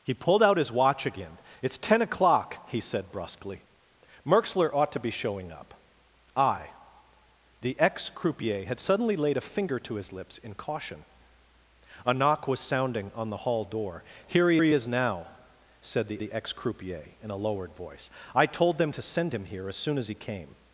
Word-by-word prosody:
He 130 - -2
pulled 190 - +4
out 200 -3 +8
his 145 -7 +1
watch 135 +3 +3
again. 90 -3 -7 0.2
"It's 130 +1 -1
ten 215 - +4
o'clock!" 230 - +3
he - - -3
said - - -3
brusquely. - - -10 0.6
"Merxler 185 -8 +4
ought 145 +1 +3
to - - -3
be 120 -1 -3
showing 95 -3 -4
up. 80 - -18 0.6
I," - - +2 0.9
The 125 +2 -4
ex 175 - +3
croupier 110 - -3
had 125 +2 -5
suddenly 210 +2 +2
laid 145 -4 +1
a 120 - -4
finger 190 -12 -2
to - - -8
his 100 -4 -7
lips 95 -1 -8
in 110 -4 -15
caution. - - -8 1.0
A 125 - +6
knock 145 +4 +3
was 130 -2 0
sounding 125 -7 -1
on 110 -1 -6
the 100 - -8
hall 115 -4 0
door. 100 -5 -7 0.2
"Here 175 -1 +4
he 165 -1 +6
he 155 -2 +6
is 135 -6 +2
now," 120 -8 0 0.5
said 105 - -2
the 105 0 -8
the 105 -1 -8
ex - - -4
croupier, 90 -1 -8
in 110 - -12
a 100 - -5
lowered 95 -5 -4
voice. - - -12 0.3
"I - - +8
told 170 -1 +2
them 165 -4 +2
to - - -8
send 170 -1 +1
him 105 -5 -5
here 95 -1 -9
as 95 0 -6
soon 150 -1 -1
as 125 -5 -2
he 105 - -5
came." 100 - -11
125 Hz, 190 wpm, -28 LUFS, 100-150 Hz, 1.0 s, out